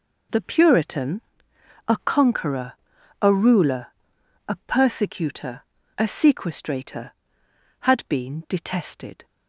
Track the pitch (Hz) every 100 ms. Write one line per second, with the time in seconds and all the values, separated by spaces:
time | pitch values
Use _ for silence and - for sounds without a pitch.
0 | _ _ _ - - - 339 208 - 147
1 | 131 196 _ _ _ _ _ _ - 208
2 | - - 262 214 156 135 127 - _ _
3 | _ _ 202 196 226 233 151 127 120 _
4 | _ _ _ _ - 202 - 247 262 -
5 | 202 - 156 - 131 123 _ _ _ -
6 | 220 - 302 - 170 - - 135 - 120
7 | 123 _ _ _ _ _ _ _ - 262
8 | - 135 127 151 - 185 - 185 - -
9 | 113 - - _